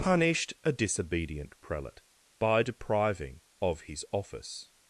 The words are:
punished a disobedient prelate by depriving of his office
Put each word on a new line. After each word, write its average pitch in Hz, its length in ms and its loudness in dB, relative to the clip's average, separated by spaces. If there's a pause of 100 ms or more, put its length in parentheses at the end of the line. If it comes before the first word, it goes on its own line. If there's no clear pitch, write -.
punished 165 600 2
a 156 100 2
disobedient 82 880 -2
prelate 71 420 -8 (360)
by 110 240 4
depriving 104 800 -2 (220)
of 87 200 0
his - 300 -12
office - 600 -6 (180)